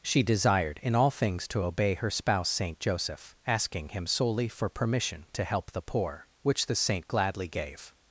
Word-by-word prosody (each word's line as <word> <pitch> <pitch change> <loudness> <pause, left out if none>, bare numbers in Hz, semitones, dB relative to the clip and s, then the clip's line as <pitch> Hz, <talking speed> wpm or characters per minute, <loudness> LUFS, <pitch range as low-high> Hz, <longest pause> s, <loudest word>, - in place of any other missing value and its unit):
She 140 - +4
desired 95 -8 +3
in 120 -2 0
all 130 +4 +6
things 105 -9 -2
to 100 - -1
obey 95 +3 +1
her 90 - -2
spouse - - +1
saint 85 -4 -1
Joseph, - - -3
asking 75 - 0
him 90 -1 -7
solely 120 +2 +2
for 110 -1 -3
permission 120 +4 -1
to - - -1
help - - -3
the - - -5
poor, - - -4
which 140 -1 +3
the 120 - -2
saint 90 -5 +2
gladly 95 -1 0
gave. 80 - -8
100 Hz, 185 wpm, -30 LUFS, 90-120 Hz, -, all